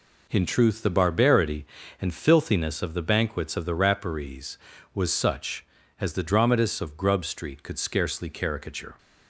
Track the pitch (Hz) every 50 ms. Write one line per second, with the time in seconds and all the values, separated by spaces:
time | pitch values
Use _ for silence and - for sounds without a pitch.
0 | _ _ _ _ _ _ - 104 90 - - - 120 113 104 - - 101 90 98
1 | 92 87 80 90 123 143 139 104 82 76 76 76 71 _ - - - - - _
2 | 98 92 85 - - 143 165 160 147 - 113 87 80 80 78 - 95 85 82 87
3 | 80 80 107 110 113 110 - - - - - 92 80 85 85 82 95 98 101 -
4 | - 90 80 76 71 69 67 65 67 - - _ - - - - - _ _ 101
5 | 92 82 - - - 104 71 71 - - - - _ _ _ _ _ _ _ _
6 | 101 85 - 95 85 - 98 107 117 120 123 113 117 101 - - 92 76 76 78
7 | 95 98 98 95 87 - - - 82 76 69 - _ - 80 - - - - 101
8 | 87 82 - - 90 80 - - 92 80 76 73 - - 71 - - - - _
9 | _ _ _ _ _